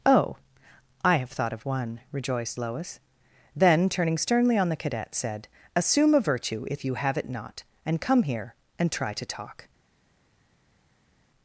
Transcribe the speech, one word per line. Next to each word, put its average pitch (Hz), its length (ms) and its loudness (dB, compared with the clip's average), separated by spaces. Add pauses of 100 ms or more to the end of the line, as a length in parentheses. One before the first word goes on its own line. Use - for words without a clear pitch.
Oh, 247 320 4 (680)
I 175 120 4
have 127 120 -4
thought 113 240 -2
of 110 100 -12
one," 123 360 -4 (120)
rejoiced 127 480 -4
Lois, 120 440 -6 (520)
then 175 360 6
turning 165 280 0
sternly 240 400 2
on 185 120 2
the 160 80 0
cadet, 123 360 -6
said, 107 360 -6 (260)
"Assume 302 400 4
a 277 60 6
virtue 123 500 -2
if 143 140 -6
you 131 100 -2
have 139 220 -2
it - 120 -6
not, 120 360 -10 (200)
and 160 160 0
come 254 220 4
here 117 320 -4 (240)
and 170 140 2
try 110 200 -4
to 117 120 -8
talk." - 420 -14 (1800)